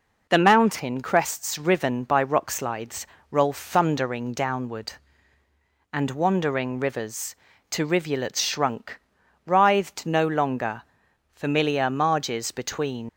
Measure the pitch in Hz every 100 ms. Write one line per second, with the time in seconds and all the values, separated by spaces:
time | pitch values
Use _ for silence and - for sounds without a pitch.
0 | _ _ _ 170 190 220 226 - 127 127
1 | - 175 - - - - 151 180 135 123
2 | 127 139 135 143 - - 127 113 117 -
3 | - - _ 147 143 139 - 180 165 143
4 | 127 120 120 120 131 127 123 113 110 -
5 | _ _ _ _ _ _ _ _ _ 147
6 | 139 131 175 190 156 135 127 127 135 127
7 | 110 - - - _ _ _ - 151 180
8 | 156 135 123 - - - 139 113 - -
9 | _ _ _ _ - 185 202 202 190 -
10 | 165 160 160 151 143 127 117 113 _ _
11 | _ _ _ _ 147 147 151 143 131 135
12 | 156 156 139 113 113 - 123 - 147 123
13 | 117